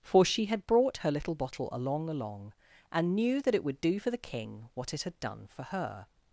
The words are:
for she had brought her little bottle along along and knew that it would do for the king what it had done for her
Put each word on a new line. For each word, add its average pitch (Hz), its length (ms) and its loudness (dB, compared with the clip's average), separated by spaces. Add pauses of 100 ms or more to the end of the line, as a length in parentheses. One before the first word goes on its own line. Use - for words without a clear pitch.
for 185 220 8
she 214 200 0
had 208 200 -2
brought 247 400 4
her 156 60 4
little 151 240 -2
bottle 135 360 -6
along 139 380 -4
along 107 440 -6 (380)
and 170 220 2
knew 240 300 2
that 240 100 4
it 208 100 2
would 139 160 -2
do 175 200 2
for 240 140 -2
the 240 160 -8
king 110 460 -8
what 127 200 -6
it 147 100 -6
had - 160 -8
done 104 300 -8
for - 140 -14
her 117 440 -6 (260)